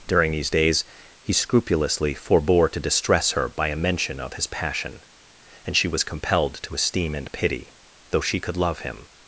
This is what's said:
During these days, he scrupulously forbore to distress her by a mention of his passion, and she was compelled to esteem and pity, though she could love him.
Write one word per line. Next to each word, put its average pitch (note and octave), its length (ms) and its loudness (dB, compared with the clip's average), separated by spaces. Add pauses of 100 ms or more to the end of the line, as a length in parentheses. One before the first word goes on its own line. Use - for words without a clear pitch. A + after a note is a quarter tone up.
During E2 260 4
these D2+ 180 -2
days, D#2+ 360 2 (360)
he - 120 -2
scrupulously D#2 800 0
forbore E2+ 560 4
to - 80 -6
distress D#2+ 540 2
her C2+ 160 -2
by D#2 180 -2
a D2+ 100 -2
mention E2 420 -2
of C2 160 -10
his - 120 -4
passion, - 540 -6 (680)
and E2 100 -2
she - 100 2
was D#2+ 160 0
compelled D2+ 600 0
to - 100 -10
esteem D#2+ 420 -2
and C#2 180 -8
pity, - 420 -4 (360)
though D#2 100 2
she - 180 -2
could F2 180 -6
love F2 220 0
him. A1+ 300 -12 (180)